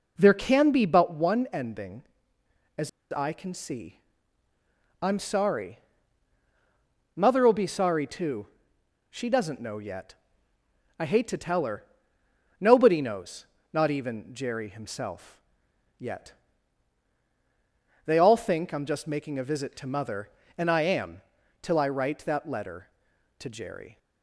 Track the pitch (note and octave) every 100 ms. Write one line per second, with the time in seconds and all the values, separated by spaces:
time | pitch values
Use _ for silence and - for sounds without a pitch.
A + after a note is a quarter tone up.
0 | _ - G3+ G3 - C4 D4+ C4+ G3+ F3
1 | F3 D#3 E3+ A3+ B3+ E3 A#2+ G#2+ G2 G#2+
2 | - _ _ _ _ _ _ - D#3 _
3 | _ - C#3+ D#3+ F#3+ F3+ - B2+ E2+ _
4 | _ _ _ _ _ _ _ _ _ _
5 | F#3 G3+ - G3+ G3+ C3+ F#2 - _ _
6 | _ _ _ _ _ _ _ _ _ _
7 | _ - G#3 C4 B3 G#3 F#3 - F#3 D#3+
8 | C#3 - E3+ A2+ G#2 _ _ _ _ _
9 | _ - A#3+ B3+ D#3+ C3+ A#2 G#2+ G#2 F#2
10 | - - _ _ _ _ _ _ _ -
11 | D#3 G#3+ A3+ F3+ E3 F3 B2+ G2+ - _
12 | _ _ _ _ _ _ G3+ B3 A#3+ E3
13 | B2+ G2+ F2 - - _ _ D#3+ D#3 C#3+
14 | C3 A2+ F#2 B2 C3 A2+ G#2+ G#2 G#2+ -
15 | A2+ F2+ - - _ _ _ _ _ _
16 | A#2+ F#2+ - _ _ _ _ _ _ _
17 | _ _ _ _ _ _ _ _ _ _
18 | - D#3+ F#3 A3+ - E3 F3 D3 C#3+ D3
19 | - D3 D3+ C3+ B2+ D3 C3+ - C3+ C#3+
20 | B2 G2+ G#2 _ _ - E3+ E3 D#3 E3
21 | F2+ E2+ _ _ _ _ - E3 C#3 C3+
22 | C3+ D3+ - D3 D#3+ A#2+ G2 F2 - _
23 | _ _ _ _ A#2+ A2 F2+ F#2 - A2
24 | _ _